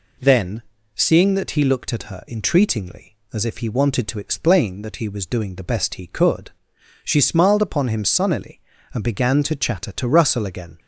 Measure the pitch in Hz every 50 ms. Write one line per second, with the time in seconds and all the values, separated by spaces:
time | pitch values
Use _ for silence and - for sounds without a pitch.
0 | _ _ _ _ 127 135 131 117 95 90 104 113 - - _ _ _ _ _ -
1 | - - 160 165 185 202 190 196 - - - 151 143 135 131 123 - - 120 107
2 | - - 98 92 - - 120 110 - - - 180 208 208 - 113 92 90 - -
3 | - - _ _ _ _ - 110 110 117 - - 120 110 107 127 143 143 - -
4 | 107 - - 107 - - - - - 165 190 185 127 95 90 98 104 107 - -
5 | 113 104 98 104 92 _ - 117 107 98 92 92 90 - 123 98 - - - -
6 | 90 - - - - 175 98 - - - _ _ _ _ _ _ _ _ _ _
7 | _ - - 147 139 - - 165 175 196 208 208 196 - - 151 135 120 110 110
8 | 104 - - - 185 202 156 101 - - - _ _ _ _ _ _ _ - 113
9 | 95 120 101 - 127 123 135 147 143 - 156 - - - 107 - - - - -
10 | - 120 131 170 156 - - 123 107 98 90 98 87 85 87 - _